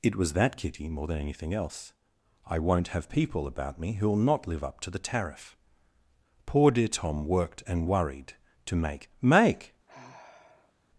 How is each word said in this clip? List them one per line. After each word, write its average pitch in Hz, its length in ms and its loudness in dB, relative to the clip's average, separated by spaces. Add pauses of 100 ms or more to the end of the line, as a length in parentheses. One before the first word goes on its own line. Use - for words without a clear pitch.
It 110 120 2
was 85 180 0
that, 107 240 2
Kitty, 78 320 -6
more 76 180 -4
than 80 120 -2
anything 73 340 -6
else. - 400 -6 (520)
I 85 120 -4
won't 87 320 2
have 82 180 -4
people 143 380 -2
about 69 340 -6
me 87 140 -4
who 104 160 0
will 104 160 4
not 143 220 0
live 80 160 -4
up 69 180 -8
to - 80 -10
the 90 100 -6
tariff - 560 -6 (920)
poor 147 220 6
dear 117 200 2
Tom 76 340 -2
worked 85 420 0
and 85 220 0
worried 78 480 -2 (320)
to - 80 -4
make 80 340 -2 (140)
make! 170 520 4 (1300)